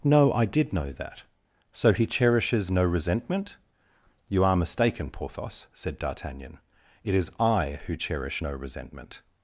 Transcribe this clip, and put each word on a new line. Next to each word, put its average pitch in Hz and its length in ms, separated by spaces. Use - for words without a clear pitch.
"No, 143 300
I 117 120
did 143 280
know 73 180
that. - 320
So - 220
he 110 160
cherishes 117 640
no 92 120
resentment?" 90 720
"You 95 160
are 95 120
mistaken, 92 540
Porthos," - 640
said - 260
D'Artagnan. 69 600
"It 98 120
is 90 240
I 90 480
who 82 100
cherish 69 460
no 73 100
resentment." 67 680